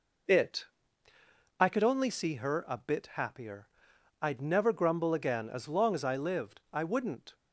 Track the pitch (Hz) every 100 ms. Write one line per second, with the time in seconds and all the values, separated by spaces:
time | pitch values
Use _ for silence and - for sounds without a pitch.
0 | _ _ - 185 - - - _ _ _
1 | _ _ - _ _ _ 185 214 220 269
2 | 262 - 170 135 131 156 - 120 - 151
3 | - - 120 - 110 101 101 _ _ _
4 | _ _ 151 127 143 185 220 220 170 170
5 | 165 160 139 117 110 123 151 165 226 170
6 | 131 131 156 180 107 - _ 147 160 247
7 | 247 123 - _ _